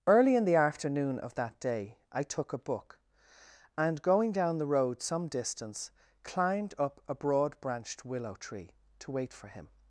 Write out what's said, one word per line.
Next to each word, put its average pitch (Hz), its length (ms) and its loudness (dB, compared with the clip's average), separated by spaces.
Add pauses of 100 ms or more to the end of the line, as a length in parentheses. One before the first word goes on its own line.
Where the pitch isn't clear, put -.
Early 254 280 8
in 233 100 2
the 175 100 6
afternoon 143 640 2
of - 160 -10
that 117 240 -6
day 113 380 -4 (140)
I 135 120 -4
took - 300 -6
a 135 40 -6
book, - 420 -6 (760)
and, 156 240 0
going 214 300 4
down 175 260 0
the 151 80 0
road 135 360 2
some 170 260 -4
distance, - 640 -6 (320)
climbed 196 560 -2
up 139 280 -2
a 143 60 -6
broad 143 480 0
branched 120 420 -6
willow 120 300 -6
tree - 380 -12 (280)
to - 120 -12
wait 131 200 -4
for - 160 -18
him. 85 220 -16 (220)